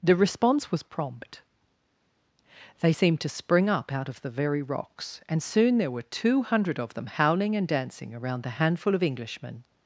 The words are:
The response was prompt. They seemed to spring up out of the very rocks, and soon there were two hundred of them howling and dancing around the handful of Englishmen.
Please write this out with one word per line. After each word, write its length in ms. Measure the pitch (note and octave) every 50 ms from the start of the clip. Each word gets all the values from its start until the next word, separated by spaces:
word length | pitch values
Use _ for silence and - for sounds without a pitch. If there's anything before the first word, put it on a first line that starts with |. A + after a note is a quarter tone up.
| -
The 120 | E3 F#3
response 560 | F3 G3+ F#3+ - - A#3 A#3+ C4+ D4 - -
was 100 | - D#3
prompt. 600 | - _ - - D3+ C3 B2 A#2+ - _ - - _ _ _ _ _ _ _ _ _ _ _ _ _ _ _ _ _ _ _ _ _ _ - - - - _ _
They 120 | - E3
seemed 300 | D#3 - F#3+ F3 E3 -
to 80 | -
spring 400 | D3 - - _ - - F3+ F#3+
up 240 | G#3 G3+ C#3 - -
out 160 | C#3 C3+ C3
of 140 | C#3 B2+ -
the 80 | - C#3
very 320 | A2+ B2+ D3 D3 D3 D3
rocks, 580 | C#3+ C3 C#3+ - - _ _ - - - - - _
and 140 | - E3 D#3+
soon 340 | - - - G#3+ A3+ B3 B3
there 160 | A#3 F#3 C3+
were 100 | B2 A#2+
two 400 | - _ - - - A3+ B3+ C#4
hundred 380 | A#3+ - A#3 A3 G3+ F3+ D3 -
of 140 | A#2+ A2 -
them 140 | A2+ A#2+
howling 460 | - - - D3+ D3+ E3 F#3 G3+ G#3+ G#3+
and 140 | G#3 F#3+
dancing 460 | D#3 D#3+ C3+ C3 - - - - A#2 A2+
around 300 | A#2 A#2+ B2+ B2+ B2 A#2
the 120 | B2+ A2
handful 380 | - D#3+ D#3+ F3 E3+ - G#3 G3
of 100 | F3+ F3+
Englishmen. 600 | D#3 C3 A#2+ A#2 - - - - B2 A#2 A#2 B2 _ _ _ _